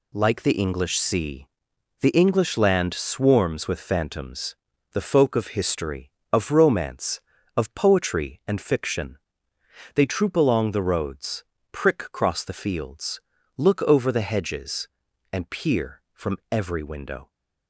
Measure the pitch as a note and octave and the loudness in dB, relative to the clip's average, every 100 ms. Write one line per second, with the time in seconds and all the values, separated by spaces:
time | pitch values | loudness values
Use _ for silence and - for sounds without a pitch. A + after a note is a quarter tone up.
0 | _ G2+ G#2+ A#2+ C#3+ - F#2+ F2+ F2 - | _ 0 0 2 0 0 0 0 -2 0
1 | - F#2 D2+ C2+ - _ _ _ _ _ | 0 0 -4 -10 -18 _ _ _ _ _
2 | C3+ D#3+ F#3 F#3+ E3+ - G#2 F#2 F2 - | 2 4 4 4 0 2 2 4 0 -2
3 | - - C3+ B2+ F2 D#2 - F2 - F2+ | -4 2 4 4 2 -2 -4 -6 -2 -2
4 | D2+ D#2+ C2 C2 - - _ _ _ G2+ | -2 -8 -10 -10 -10 -12 _ _ _ -6
5 | - C#3 C3+ B2 - G2+ - - D#2+ C#2 | 2 4 4 0 -4 -2 -2 -2 -6 -8
6 | C#2 _ _ A#2 G#2+ D3+ D#3+ G2+ C#2+ B1+ | -14 _ _ -2 2 6 6 4 -2 -6
7 | - - _ _ _ - A2+ - G3+ F#3+ | -8 -8 _ _ _ -4 -4 0 4 4
8 | - E2+ C#2 C#2 - G#2 - B2+ - - | 2 -4 -4 -10 -8 -6 -2 -4 -2 -6
9 | C#2 C2 _ _ _ _ _ - - - | -8 -12 _ _ _ _ _ -20 -6 0
10 | C#3 - G#3 F3 C#3+ A2+ A2 G2+ F2+ F2 | 0 2 0 4 4 4 2 0 0 0
11 | C#2+ C2+ - - _ _ _ - F#3+ - | -2 -8 -10 -10 _ _ _ -2 0 0
12 | - - F#2+ E2+ - - G#2+ F2 C2+ C#2 | -12 -2 -2 -2 -8 -6 -4 -4 -6 -10
13 | - - _ _ _ - E3 G3 - D3 | -10 -10 _ _ _ 0 2 2 4 4
14 | B2 A#2 F#2+ G#2+ E2+ D2 C#2 - - _ | 4 -2 0 -2 -2 -8 -8 -8 -10 _
15 | _ _ _ F#2+ F2 - E3 G2+ C2 - | _ _ _ -6 -6 -6 -2 -2 -2 -12
16 | _ _ G#2 F#2+ _ A2 F2+ E2+ D2 D2 | _ _ -6 -6 _ -4 -2 -6 -6 -10
17 | C2+ C2 - _ _ _ | -10 -12 -14 _ _ _